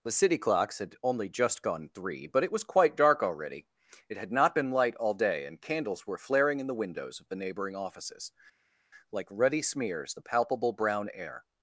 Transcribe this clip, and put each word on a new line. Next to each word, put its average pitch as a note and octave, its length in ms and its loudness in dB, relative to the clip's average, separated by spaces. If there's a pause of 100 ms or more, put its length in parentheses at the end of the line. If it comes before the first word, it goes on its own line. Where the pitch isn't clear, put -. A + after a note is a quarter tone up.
The A#2 80 -4
city E3+ 280 4
clocks - 400 2
had G2 240 -8
only A#2+ 260 0
just A#2+ 320 0
gone D#2+ 320 -2
three, F2+ 320 -8
but - 180 2
it F3 80 -4
was G#3+ 120 -4
quite F3 340 4
dark D3 240 6
already D2+ 460 -4 (400)
it G#2 80 -10
had G2 160 -8
not C#3 240 4
been C3+ 160 0
light B2+ 240 2
all A2 180 0
day G2 320 0
and D#2+ 140 -12
candles C#3+ 480 -6
were F#2 100 -4
flaring C#3 440 2
in C3+ 60 -6
the C3+ 60 -4
windows D#2+ 460 -6
of - 80 -20
the F#2+ 80 -8
neighboring F#2+ 400 -6
offices, - 560 -10 (800)
like G2 180 -4
ruddy C3 320 2
smears F#2 540 -6
the - 60 -14
palpable A#2+ 500 0
brown G#2 420 -2
air. D#2+ 320 -12 (160)